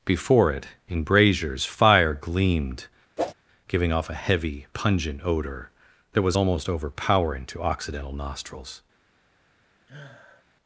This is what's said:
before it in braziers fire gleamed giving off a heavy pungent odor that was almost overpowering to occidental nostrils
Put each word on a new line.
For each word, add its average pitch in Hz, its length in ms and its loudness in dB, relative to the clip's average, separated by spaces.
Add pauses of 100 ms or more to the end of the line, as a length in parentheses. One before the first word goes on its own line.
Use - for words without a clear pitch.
before 95 480 4
it 69 140 -8 (220)
in 85 160 -4
braziers 85 600 4
fire 92 520 4
gleamed 82 720 -2 (800)
giving 87 240 0
off 80 200 -2
a 80 100 -10
heavy 80 520 -2
pungent 78 500 -2
odor 71 480 -4 (420)
that 104 100 2
was 92 140 2
almost 92 340 2
overpowering 78 800 -2
to - 160 -12
occidental 73 500 -6
nostrils - 680 -12 (1800)